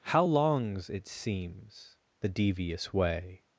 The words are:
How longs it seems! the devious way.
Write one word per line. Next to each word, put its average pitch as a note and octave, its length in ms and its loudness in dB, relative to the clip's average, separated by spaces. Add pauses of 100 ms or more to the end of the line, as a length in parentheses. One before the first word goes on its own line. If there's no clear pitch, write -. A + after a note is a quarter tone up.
How D#3+ 220 4
longs C#3+ 680 2
it F#2+ 180 -6
seems! G2 920 -8 (200)
the G#2 100 -2
devious F2+ 640 -2
way. F2+ 520 0 (140)